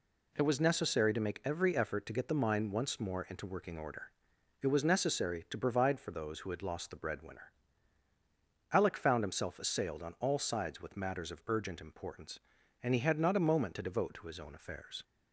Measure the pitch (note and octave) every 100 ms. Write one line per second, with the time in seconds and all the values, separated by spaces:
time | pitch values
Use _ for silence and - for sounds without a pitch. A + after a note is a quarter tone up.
0 | _ _ _ - D3 C3+ D#3+ - B2 B2+
1 | G#2+ A2 G#2+ - C#3 D#3 F#3 D#3 A2 G#2
2 | - A2+ - D#3 A2 G#2 G#2+ G2+ C#3 -
3 | G2+ F#2 F2+ F#2 G2 F#2 - E2 D#2 -
4 | - _ _ _ _ _ C3+ C#3+ D3+ F#3
5 | E3 - F#2+ F2 - A2 B2+ A#2+ C3 C#3
6 | - E2 D#2 D#2 G2 F2 F#2+ F2 - D#2+
7 | D#2 D2 D2 - - _ _ _ _ _
8 | _ _ _ _ _ _ _ F3 G3+ -
9 | C#3+ A#2+ G2+ - F#2+ - - - F#2 D#2
10 | E2+ - C3 C#3+ - A2+ E2+ - - -
11 | F#2+ F2+ E2 E2+ - A2 G2 E2 D#2 -
12 | F#2 - D#2 - _ _ _ _ B2 B2+
13 | C#3+ D#3 E3 G3 D#3 D#3+ G2+ - F#2 G2+
14 | F2 - E2 D#2+ D2+ D2+ - D2+ - -
15 | - _ _